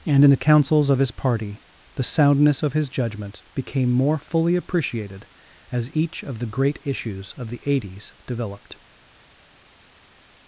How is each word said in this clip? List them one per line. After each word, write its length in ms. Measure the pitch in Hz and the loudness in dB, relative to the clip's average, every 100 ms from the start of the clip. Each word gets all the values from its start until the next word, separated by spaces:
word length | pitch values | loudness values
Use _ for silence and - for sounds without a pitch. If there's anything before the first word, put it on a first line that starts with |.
And 180 | - 139 | 4 6
in 80 | 143 | 6
the 60 | 135 | 6
councils 520 | 151 151 139 156 143 | 6 4 4 2 2
of 100 | 131 | 2
his 120 | 135 | 0
party 520 | - 131 113 104 104 - _ - | -2 -2 -2 -4 -10 -18 _ -12
the 80 | - | -6
soundness 600 | 127 - 143 143 147 143 | -2 2 4 6 4 2
of 100 | 147 | -2
his 160 | 156 143 | -2 -2
judgment 540 | - 117 101 101 - - | -4 -4 -4 -12 -14 -10
became 360 | - - 135 123 | -8 -4 0 2
more 280 | 123 139 156 | 2 2 -2
fully 380 | - 165 165 | -2 0 2
appreciated 720 | 175 - 175 - 117 101 98 - - - - - | 0 0 -2 -2 -6 -8 -12 -18 -20 -20 -20 -6
as 240 | 123 117 | -4 -2
each 280 | 156 165 - | -2 -2 -6
of 160 | 175 113 | -10 -8
the 60 | |
great 340 | 113 113 139 143 | -6 -2 -2 -2
issues 500 | 143 131 110 95 98 - | -6 -6 -6 -8 -10 -12
of 120 | 117 | -10
the 120 | 120 | -8
eighties 480 | 143 139 98 95 - - | -2 -2 -4 -12 -16 -16
developed. 520 | - 120 110 101 - - _ _ _ _ _ _ - _ _ _ _ _ _ _ _ _ | -10 -6 -6 -10 -16 -20 _ _ _ _ _ _ -20 _ _ _ _ _ _ _ _ _